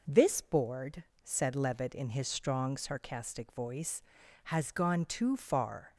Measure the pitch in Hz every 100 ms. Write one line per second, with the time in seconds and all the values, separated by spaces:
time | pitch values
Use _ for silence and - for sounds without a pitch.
0 | - 156 359 - - 156 117 127 139 170
1 | - _ - - 135 135 135 123 127 -
2 | 127 127 131 - - 131 131 139 - 143
3 | - 123 120 - 113 - 120 131 165 -
4 | - - - - - 160 - - 175 175
5 | 165 - 240 269 - 139 107 110 -